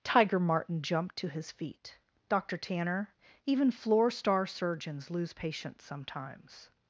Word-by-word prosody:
Tiger 210 -6 +6
Martin 165 -1 +1
jumped 165 +4 -1
to 185 - -3
his 155 -1 -7
feet. 150 -1 -11 0.3
"Doctor 195 -2 +1
Tanner, 180 +3 -2 0.3
even 275 -1 +5
Floor 230 -1 +5
star 200 -6 +2
Surgeons 170 -6 -4
lose 170 -1 -3
patients 160 -3 -7
sometimes. 140 -1 -11
175 Hz, 130 wpm, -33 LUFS, 160-200 Hz, 0.3 s, Tiger